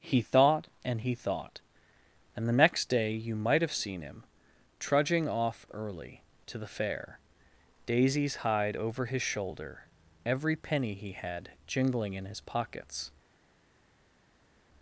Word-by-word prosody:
He 125 -4 +2
thought 140 +7 +6 0.2
and 120 -3 -2
he 125 +2 -1
thought, 120 - -5 0.8
and 115 - -3
the 120 - +2
next 155 +7 +7
day 115 -4 +2
you 110 +1 -4
might 115 +9 +4
have 165 -2 +1
seen 95 -4 -2
him 75 -3 -13 0.6
trudging 150 +3 +3
off 115 -2 -2
early 105 -5 -9 0.3
to - - -8
the - - -9
fair, - - -4 0.7
Daisy's 135 +4 +3
hide 105 -2 +1
over 115 +3 -3
his 130 0 -2
shoulder, - - -4 0.4
every 140 +7 +1
penny 135 -9 -2
he 100 -1 -10
had 90 0 -7 0.2
jingling 125 -7 0
in 95 0 -7
his 105 +2 -9
pockets. 120 -1 -5
120 Hz, 135 wpm, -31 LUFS, 105-135 Hz, 0.8 s, next